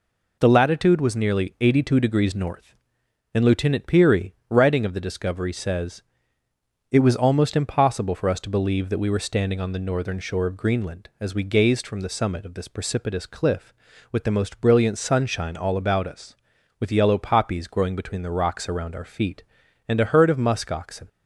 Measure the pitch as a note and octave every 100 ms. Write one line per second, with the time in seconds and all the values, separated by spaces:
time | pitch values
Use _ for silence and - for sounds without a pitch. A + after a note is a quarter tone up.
0 | _ _ _ _ A#2+ A#2+ C3+ D#3 F3+ F3
1 | C3+ A2 G#2+ G2 F#2+ _ A#2+ C3+ C#3+ C3+
2 | A#2+ G#2+ G2+ F#2+ F2 - _ _ _ _
3 | _ _ _ A2+ A#2+ A#2+ D3 C3+ - E3+
4 | F3 F#2+ F#2+ _ _ A#2 C3+ D3 G#2 F#2
5 | F2+ - F#2 F2+ F#2 F2+ G2+ F2+ F2 -
6 | _ _ _ _ _ _ _ _ _ C3+
7 | C3 A#2+ B2+ C#3 D3+ D#3 C#3+ - C3+ -
8 | G2 F2+ F#2+ F#2 G2+ G2 G2 F#2+ F#2+ G2+
9 | G#2 G2+ - G#2 G2 F#2+ F#2+ F#2 F#2+ F2+
10 | F2+ F#2+ - F#2 F#2 F#2+ A2 A#2+ F#2+ F2
11 | - _ G#2 G2+ G2 G#2+ A2+ B2+ - G#2
12 | F#2 - A2 F2 F2+ F#2 - - - A#2+
13 | - F#2+ - - D#3 - _ _ _ -
14 | _ A#2 - G#2 G2 - A#2+ A#2 A2+ G#2
15 | - C3 C3 - E2 E2+ F#2+ F#2+ G2 F#2+
16 | F2+ - - _ _ _ _ _ G#2+ G#2+
17 | G#2 G2+ - A#2 - F2+ E2+ - F#2 F#2
18 | - F#2+ F2+ F2 F2 - - F2 E2+ F2
19 | - - G2+ - _ _ _ _ - A2+
20 | A2 D#3 E3 C3+ A#2 A2+ - E2 - -
21 | F2+ _